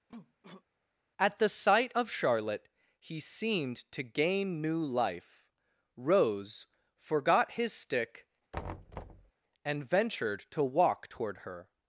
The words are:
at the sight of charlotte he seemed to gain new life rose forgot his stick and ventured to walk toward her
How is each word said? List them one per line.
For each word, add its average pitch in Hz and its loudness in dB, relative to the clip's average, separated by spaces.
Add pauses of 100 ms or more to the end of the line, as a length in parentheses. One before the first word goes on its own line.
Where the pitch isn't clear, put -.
(1160)
at 202 2
the 214 2
sight 220 4
of 233 0
charlotte 110 0 (300)
he 160 -12
seemed 151 -2 (160)
to 147 -6
gain 170 -2
new 160 -2
life 120 -4 (460)
rose 120 0 (300)
forgot 160 2
his 226 -2
stick - -4 (1400)
and 147 -4
ventured 131 0
to 156 -2
walk 135 2
toward 104 -6
her 90 -14 (180)